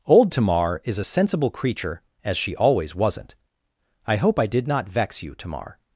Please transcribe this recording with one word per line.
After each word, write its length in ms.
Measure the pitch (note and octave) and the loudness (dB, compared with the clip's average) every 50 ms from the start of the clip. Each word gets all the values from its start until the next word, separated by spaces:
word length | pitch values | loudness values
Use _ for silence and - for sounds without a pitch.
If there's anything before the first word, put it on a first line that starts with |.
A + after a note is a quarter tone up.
| _ | _
'Old 240 | - D3+ A3 B3+ F#3 | 8 8 8 8 6
Tamar 500 | - C3 A2+ F#2+ F2 E2+ E2+ E2+ F2 D#2+ _ | 2 2 2 2 2 2 2 0 -2 -4 _
is 140 | B2+ G2+ | -6 -4
a 80 | G#2 G2 | -4 -2
sensible 460 | - - F3+ G3 G3+ - D#3+ C#3+ A#2+ | 0 2 2 2 2 0 0 -2 -2
creature, 520 | - - - B2+ A2 - - E2+ D#2+ - _ _ _ _ | -4 -2 -4 -4 -4 -4 -6 -8 -8 -10 _ _ _ _
as 140 | _ G#2 F#2 | _ -4 -4
she 180 | - - G#2 E2+ | -2 -4 -6 -2
always 400 | - G#2 C3+ C3+ G2 D#2+ D2 F2 | 2 2 2 2 2 -2 -4 -4
wasn't. 400 | F2+ G#2 G#2 F2 - - - - _ _ _ _ _ _ _ _ _ _ _ _ _ _ | -2 -2 -2 -2 -4 -12 -16 -20 _ _ _ _ _ _ _ _ _ _ _ _ _ _
I 100 | - G#2+ | -2 0
hope 220 | G2 B2 G#3+ G#3+ - | 2 2 2 2 2
I 80 | A2+ | 0
did 200 | G#2 A#2 B2 A#2+ | 0 0 -2 0
not 200 | C#3 C#3+ C3+ G2+ | 0 -4 -4 -4
vex 360 | G2 F#2 A#2+ G#2 - - - | -4 -2 -2 -2 -2 -4 -10
you, 120 | - D2+ - | -10 -10 -14
Tamar. 440 | - - F2+ D2+ B1 - - - _ _ _ _ | -12 -10 -10 -8 -8 -10 -14 -18 _ _ _ _